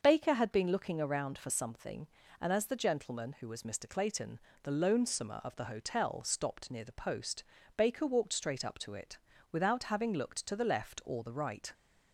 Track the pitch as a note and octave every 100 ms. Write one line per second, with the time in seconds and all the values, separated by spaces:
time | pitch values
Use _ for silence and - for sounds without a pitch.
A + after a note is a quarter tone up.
0 | C#4+ D#4 D#4+ B3+ A3+ G3+ F3+ F#3+ - E3
1 | D3 C#3+ C#3 C3+ B2+ - A#2 A2+ - A#2+
2 | D#3 - - - E3+ G3 G#3 B3+ G#3+ D3
3 | - A#2+ A#2 - A#2 A2+ A2+ G#2+ - G3
4 | G#3+ - G#2 A2+ - - - D3 F3+ A#3
5 | A#3+ - G#2+ G#2+ B2+ - B2+ A2 - A#3+
6 | F3+ - - - C#3+ - - A#2+ A#2+ -
7 | F#3+ A2 - - - - - - A3+ -
8 | D4+ B3 - - D#3+ C3+ A2+ - - G2+
9 | - - _ - - E3 F#3+ B3 - G#3
10 | A#3 F3 - - - G3+ A#3 A2+ - -
11 | - A#2+ A#2 B2+ C#3+ G#2 - - _ _
12 | _